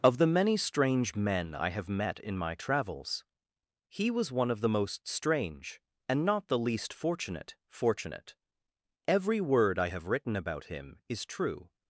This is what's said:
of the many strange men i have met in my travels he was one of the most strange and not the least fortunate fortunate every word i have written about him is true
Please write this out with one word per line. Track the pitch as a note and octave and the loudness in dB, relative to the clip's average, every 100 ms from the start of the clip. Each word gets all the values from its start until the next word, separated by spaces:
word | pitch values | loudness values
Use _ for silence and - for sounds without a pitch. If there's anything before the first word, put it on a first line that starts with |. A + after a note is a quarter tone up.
of | B2+ B2 | 6 6
the | |
many | D#3+ F3 G#3 G#3+ | 4 6 4 2
strange | - - C3+ C3 A#2 | 0 2 2 2 0
men | G#2 G#2 F#2+ E2+ | 0 0 0 -2
i | D2 E2+ | -2 -2
have | F#2+ F2 | -2 -4
met | G2 G#2 - | -2 -2 -4
in | A2 | -6
my | F#2+ E2 | -4 -4
travels | E2 - C#3 A#2+ C#2+ C2+ - _ _ _ _ _ _ _ | -4 -2 -2 -2 -8 -8 -10 _ _ _ _ _ _ _
he | - A3 | -4 -2
was | A#3+ D#3+ | 0 -2
one | B2 B2 | 0 0
of | A2 | 2
the | A2+ | 2
most | G#2+ G2+ - - | 2 0 -4 -8
strange | - D3+ D#3 F#2 D2 - - _ _ - | -4 0 0 -2 -8 -14 -16 _ _ -2
and | C3+ | 0
not | F3 G#3 - | 2 0 0
the | B2 | 0
least | A#2+ A2+ - | 2 -2 -4
fortunate | - D#3+ E3+ - E2 - - _ | -4 -4 -4 -6 -8 -10 -20 _
fortunate | - A#2+ G#2+ E2+ G1+ - - _ _ _ _ _ _ - | 0 2 2 -4 -10 -14 -20 _ _ _ _ _ _ 2
every | F#3+ F#3+ A3 | 2 2 0
word | E3 C3 G#2 F2+ | 4 6 6 4
i | F2 | 0
have | F2 E2+ | -2 -2
written | C3 - G#2 | -2 0 -2
about | E2+ D2 - | -2 -6 -8
him | D2+ C#2 - _ | -10 -10 -18 _
is | A#2 | -8
true | - - D#3+ D2+ - _ | -8 -4 -4 -4 -12 _